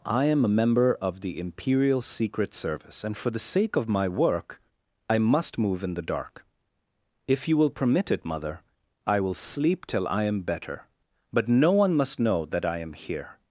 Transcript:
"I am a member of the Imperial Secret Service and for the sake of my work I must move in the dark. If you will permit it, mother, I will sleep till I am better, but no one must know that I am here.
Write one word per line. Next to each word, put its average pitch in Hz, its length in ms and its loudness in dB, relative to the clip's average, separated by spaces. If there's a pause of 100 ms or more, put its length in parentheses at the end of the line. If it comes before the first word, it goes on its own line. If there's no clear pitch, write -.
"I 127 200 0
am 151 180 4
a 104 120 4
member 117 440 4
of 92 220 -2
the 90 180 -6
Imperial 131 600 0
Secret - 540 -2
Service - 480 -6
and 107 120 -4
for - 140 -4
the 113 100 -4
sake 214 360 0
of 120 120 0
my 98 200 2
work 92 520 -2 (480)
I 113 120 4
must 127 400 2
move 95 240 0
in 90 100 -4
the 87 80 -4
dark. 82 420 -6 (840)
If 135 200 0
you 160 80 2
will 151 140 4
permit 139 400 0
it, - 160 -2
mother, 78 360 -6 (440)
I 104 140 2
will 95 160 0
sleep 165 500 -2
till 95 220 -2
I 104 160 0
am 104 180 0
better, 82 460 -6 (440)
but 113 160 0
no 131 240 4
one 196 240 4
must 143 240 0
know 98 260 2
that 85 200 -2
I 85 140 -2
am 82 140 -8
here. - 440 -8 (140)